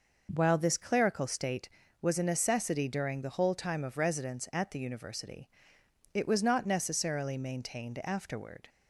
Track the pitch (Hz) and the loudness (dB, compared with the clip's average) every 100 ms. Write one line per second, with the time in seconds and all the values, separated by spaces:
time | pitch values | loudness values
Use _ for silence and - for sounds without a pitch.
0 | _ _ - - 165 165 165 - - 240 | _ _ -6 2 4 6 4 0 2 4
1 | 220 - 131 - 131 127 - _ _ _ | 4 2 -4 -2 -2 -4 -8 _ _ _
2 | 170 170 175 170 - 233 - 147 139 143 | 0 2 2 2 2 2 2 0 0 0
3 | 139 135 135 - 185 180 180 160 135 139 | -2 -2 -4 2 2 2 -2 -2 -4 0
4 | 160 151 131 127 - 170 190 139 127 120 | 0 0 -4 -6 -4 -4 -4 -4 -6 -6
5 | 98 - - - - _ - _ _ _ | -8 -10 -10 -14 -18 _ -20 _ _ _
6 | _ 208 - 214 226 247 196 190 - 156 | _ -4 2 4 4 2 2 0 0 -2
7 | 170 147 139 135 131 127 123 123 117 120 | 0 0 -2 -2 -4 -6 -6 -8 -8 -8
8 | - 190 - 113 110 - - _ | -4 -4 -4 -8 -8 -16 -20 _